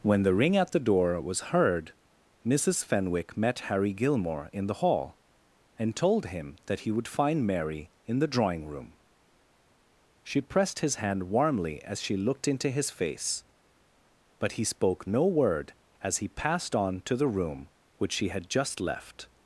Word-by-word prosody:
When 105 -2 +5
the 95 -1 +5
ring 155 - +5
at 185 -2 +3
the 175 - +3
door 90 - +3
was 90 +2 -4
heard, 90 - +3 0.5
Missus 145 +9 +3
Fenwick 90 -3 -1
met 120 +4 0
Harry 100 0 +1
Gilmore 95 - 0
in 100 -1 -4
the 105 0 -4
hall, - - +2 0.6
and 110 -1 -2
told 200 - +3
him 75 -6 -9
that - - -3
he 110 - -2
would 115 +2 -2
find 145 -2 +1
Mary 80 -4 -3
in 115 - -2
the 155 +4 +3
drawing 105 - 0
room. 75 -2 -12 1.3
She 140 - 0
pressed 190 +8 +1
his 150 -4 +1
hand 100 -4 -3
warmly 95 - +1
as - - -6
she - - -1
looked 130 +9 -1
into 140 0 +1
his 140 +1 0
face, - - -2 1.0
but - - -1
he - - -2
spoke 90 - 0
no 115 - +3
word 185 -6 +2 0.3
as - - +1
he - - -5
passed 165 +3 -2
on 95 -2 0
to 125 - -1
the 145 +4 +2
room 80 - -3 0.3
which - - -2
she - - 0
had - - -7
just - - 0
left. - - -6
105 Hz, 175 wpm, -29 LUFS, 90-145 Hz, 1.3 s, When